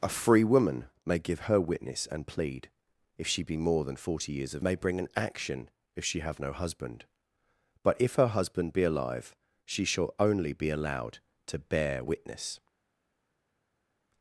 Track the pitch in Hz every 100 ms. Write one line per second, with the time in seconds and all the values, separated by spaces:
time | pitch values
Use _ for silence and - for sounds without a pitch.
0 | 92 - - 113 110 131 98 64 - _
1 | - 87 82 85 - 104 82 82 62 64
2 | - 78 71 - 76 65 - _ _ _
3 | _ - 82 - 82 80 82 82 67 67
4 | - 78 - 69 67 73 90 92 92 90
5 | 92 - 107 - - 65 - _ _ -
6 | - 85 80 71 69 73 87 - 62 58
7 | - _ _ _ _ _ _ _ 98 -
8 | 123 - 123 104 90 - 85 92 87 76
9 | 62 62 - _ _ _ - - 92 -
10 | 85 - 104 101 78 69 78 76 76 65
11 | 57 - _ _ - 73 - 82 73 65
12 | 62 - - - - - _ _ _ _
13 | _ _ _ _ _ _ _ _ _ _
14 | _ _